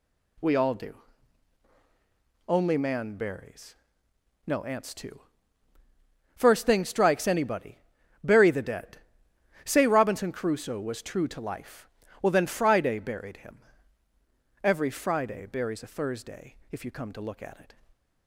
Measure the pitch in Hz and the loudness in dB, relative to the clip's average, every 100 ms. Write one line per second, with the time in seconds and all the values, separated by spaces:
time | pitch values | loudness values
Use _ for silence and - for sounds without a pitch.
0 | _ _ _ - 160 135 131 113 104 - | _ _ _ -4 0 2 2 -2 -10 -16
1 | _ _ _ _ _ _ _ _ _ _ | _ _ _ _ _ _ _ _ _ _
2 | _ _ _ _ - 175 180 151 139 127 | _ _ _ _ 0 2 4 2 0 -2
3 | 110 101 107 92 - - - - _ _ | -6 -6 -6 -6 -14 -20 -20 -20 _ _
4 | _ _ _ _ - 127 123 131 - - | _ _ _ _ -6 -6 -4 -10 -10 -14
5 | - - _ _ _ _ _ _ _ _ | -16 -16 _ _ _ _ _ _ _ _
6 | _ _ _ _ 247 220 - 208 175 - | _ _ _ _ 4 4 2 0 0 4
7 | 185 147 - 175 123 104 - - _ _ | 4 4 0 0 -2 -6 -10 -20 _ _
8 | _ _ 151 220 190 139 123 101 - - | _ _ 4 8 8 6 -4 -6 -8 -20
9 | _ _ _ _ _ - - 294 269 214 | _ _ _ _ _ -18 0 4 6 6
10 | 214 196 185 - 175 147 - 113 107 113 | 4 0 -4 -2 -2 -2 -4 -6 -6 -8
11 | - 196 151 - 110 95 - - - _ | -6 -4 -4 -4 -8 -8 -10 -20 -20 _
12 | - - 196 185 175 - 220 208 143 110 | -20 -2 2 2 0 0 4 4 2 -2
13 | 107 107 101 98 - - _ _ _ _ | -6 -8 -10 -16 -20 -20 _ _ _ _
14 | _ _ _ _ _ _ 196 165 147 - | _ _ _ _ _ _ 0 2 0 -2
15 | - 160 123 - 98 131 117 110 - - | -2 -2 -2 -8 -8 -4 -4 -4 -10 -6
16 | 143 120 - 101 131 - - - 127 - | -4 -4 -10 -16 -18 -20 -14 -12 -10 -10
17 | 113 101 107 101 - - - - _ _ | -10 -8 -10 -10 -14 -16 -20 -20 _ _
18 | _ _ | _ _